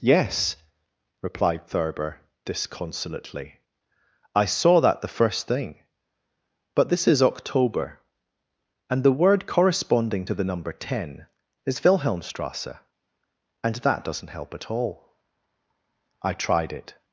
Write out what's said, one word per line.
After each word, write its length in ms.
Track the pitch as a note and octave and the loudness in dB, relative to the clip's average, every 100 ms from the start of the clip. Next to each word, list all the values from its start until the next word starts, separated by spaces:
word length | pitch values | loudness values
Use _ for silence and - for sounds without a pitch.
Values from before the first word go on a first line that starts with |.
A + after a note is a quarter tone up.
"Yes," 540 | A#2 E3+ G#2+ - - - _ _ _ _ _ _ | 6 4 2 -4 -6 -8 _ _ _ _ _ _
replied 460 | F#2 - F#2 E2 - | -10 0 0 0 -4
Thurber, 540 | F#2 D#2+ D#2 D2+ - _ _ | -4 -2 -4 -6 -8 _ _
disconsolately, 1160 | - - - - E2+ - F2+ D#2+ - C#2+ C#2 _ _ _ _ _ _ _ _ | -10 -8 -8 -8 -10 -8 -10 -10 -10 -12 -12 _ _ _ _ _ _ _ _
"I 120 | G#2 | 0
saw 360 | G#2 - E3+ F3+ | 0 2 4 6
that 200 | B2 - | 4 2
the 140 | G2 | -4
first 320 | - A2+ - - | 2 2 2 -4
thing. 360 | B2+ A#2 - _ _ _ _ _ _ _ _ _ | -4 -4 -12 _ _ _ _ _ _ _ _ _
But 160 | - C#3 | 0 2
this 180 | E3+ - | 2 4
is 140 | C3+ | 4
October 800 | C3 - - C3 B2 E2+ C#2 - _ _ _ _ _ _ _ _ _ | 4 2 -4 0 0 0 -6 -10 _ _ _ _ _ _ _ _ _
and 140 | B2+ | 2
the 140 | C3+ C3 | 4 4
word 300 | F#3 G3+ - | 4 4 2
corresponding 760 | - F#3 E3 - A#2+ A2+ G2+ | 2 2 2 0 0 2 -2
to 100 | F#2 | -2
the 120 | F#2+ | -2
number 260 | F#2+ F2+ E2 | -2 -2 -6
ten 560 | - - B2 D#2+ C#2 - _ _ _ | -10 -6 -6 -6 -12 -20 _ _ _
is 180 | - C3 | -6 2
'Wilhelmstrasse' 960 | F3+ F#3+ C3+ F2+ - - D2 - C2 - _ _ _ _ _ _ _ _ | 2 4 0 -2 -6 -8 -8 -8 -12 -14 _ _ _ _ _ _ _ _
and 140 | A#2+ | -4
that 300 | A2+ C3+ A2+ | 0 0 0
doesn't 300 | D#2+ D2+ D#2+ | -4 -8 -10
help 180 | E2 D2 | -12 -10
at 180 | D#2+ - | -12 -6
all. 460 | A2+ A#2+ F2 _ _ _ _ _ _ _ _ _ _ _ _ | -4 -4 -6 _ _ _ _ _ _ _ _ _ _ _ _
I 100 | F#2+ | -6
tried 380 | F2+ - E2+ D#2 | -4 0 0 0
it." 240 | D2 - _ _ | -8 -14 _ _